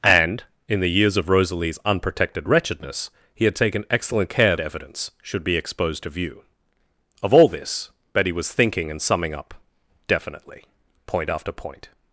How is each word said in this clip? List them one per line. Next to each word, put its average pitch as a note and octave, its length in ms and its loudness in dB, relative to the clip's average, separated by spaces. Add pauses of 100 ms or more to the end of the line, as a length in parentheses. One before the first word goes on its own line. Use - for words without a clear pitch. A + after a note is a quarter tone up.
And, F2+ 400 2 (240)
in G#2 120 -2
the F#2 100 0
years G2 280 2
of F2 120 -2
Rosalie's F2 560 0
unprotected F2+ 640 -2
wretchedness, F#2+ 600 -2 (240)
he A2 120 0
had G#2 100 2
taken G#2 340 -2
excellent A2+ 400 -2
care G#2 300 4
evidence" - 500 -10 (120)
should F2 220 -8
be F2 120 0
exposed D#2+ 480 -4
to E2 60 -8
view. D2+ 340 -8 (800)
Of G2+ 120 0
all D#3+ 140 10
this - 420 -8 (240)
Betty F#2 180 2
was E2 200 -4
thinking F#2+ 380 0
and D#2 120 -8
summing E2+ 320 0
up - 200 -12 (540)
definitely, - 560 -4 (420)
point E2 240 -4
after E2 220 -4
point. - 380 -14 (240)